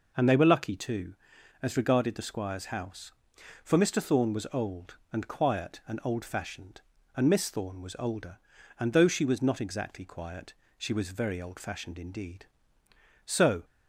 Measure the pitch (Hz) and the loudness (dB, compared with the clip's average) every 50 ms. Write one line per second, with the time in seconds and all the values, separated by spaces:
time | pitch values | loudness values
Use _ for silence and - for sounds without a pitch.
0 | _ _ _ - 123 127 131 131 156 165 170 - - - 101 - - - 117 101 | _ _ _ 2 6 6 8 8 8 8 6 4 2 -8 -8 -6 -6 -6 -6 -6
1 | 92 92 - _ _ _ - - - - _ _ - 123 - 139 113 - 127 127 | -6 -10 -14 _ _ _ -20 -20 -20 -20 _ _ -6 -2 0 0 2 4 4 4
2 | 117 117 104 - - - - 113 104 98 95 95 - - 120 104 90 92 - - | 4 0 -4 -6 -10 -8 -8 -6 -6 -6 -6 -8 -8 -8 -6 -6 -6 -8 -12 -16
3 | - - _ _ _ _ _ - - - - - _ - 160 170 202 - - - | -18 -20 _ _ _ _ _ -20 -20 -20 -20 -20 _ 2 4 4 4 4 2 -2
4 | - - 156 127 120 113 104 107 - - - 135 113 101 92 87 87 - - _ | 0 2 2 2 4 2 0 -4 -4 -4 -4 -4 -2 -4 -6 -10 -14 -18 -20 _
5 | _ _ - 113 - - - - 156 139 110 92 87 - - - _ - 113 113 | _ _ -6 -6 -6 -6 -2 0 2 2 2 0 -4 -8 -14 -18 _ -10 -10 -6
6 | - 127 117 117 - - - 104 90 - - - 95 98 - - _ _ _ _ | -4 -4 -4 -4 -6 -6 -6 -6 -6 -8 -14 -16 -18 -20 -20 -20 _ _ _ _
7 | _ _ _ - 127 147 190 202 - - - 110 95 92 92 92 90 90 - - | _ _ _ 2 4 4 4 4 0 -4 -4 -6 -6 -6 -10 -12 -12 -12 -10 -6
8 | 123 120 110 107 95 87 90 _ _ _ _ - - - - - 120 117 117 160 | -4 -4 -4 -6 -10 -14 -16 _ _ _ _ -20 -20 -20 -8 -4 -4 2 6 6
9 | 170 180 - - 160 127 131 104 127 131 123 - 117 98 95 104 95 - - - | 6 6 4 0 2 0 2 2 2 0 0 0 -6 -6 -4 -6 -8 -8 -10 -16
10 | 92 - - - 85 85 85 90 - - - _ _ _ _ _ - - 107 107 | -16 -14 -12 -10 -10 -10 -10 -12 -14 -16 -20 _ _ _ _ _ -6 -2 -2 -2
11 | 98 90 95 107 117 107 92 90 87 90 92 - - 110 101 - - - 85 90 | -2 -4 -4 -4 -2 -2 -2 -4 -6 -10 -12 -10 -10 -10 -10 -8 -10 -12 -10 -10
12 | 87 90 92 110 101 87 90 95 - _ _ _ _ _ _ _ _ _ _ _ | -10 -10 -8 -8 -8 -10 -12 -16 -20 _ _ _ _ _ _ _ _ _ _ _
13 | _ _ _ _ _ - - - 185 143 101 85 - _ _ _ _ | _ _ _ _ _ -6 4 4 6 6 4 0 -6 _ _ _ _